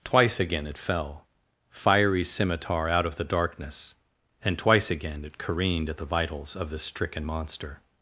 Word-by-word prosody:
Twice 125 -3 +6
again 85 -5 -1
it 75 - -10
fell, 75 -6 -4 0.4
fiery 100 -2 +4
scimitar 85 -3 0
out 85 +1 +3
of 80 -1 -4
the - - -3
darkness, - - -3 0.5
and - - 0
twice - - +6
again 75 -2 -5
it 75 0 -14
careened 85 -2 -1
at 80 - -7
the 80 - -8
vitals 75 -2 -2
of 90 -4 -5
the 80 - -7
stricken 80 0 -4
monster. 80 0 -7
80 Hz, 165 wpm, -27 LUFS, 75-90 Hz, 0.5 s, Twice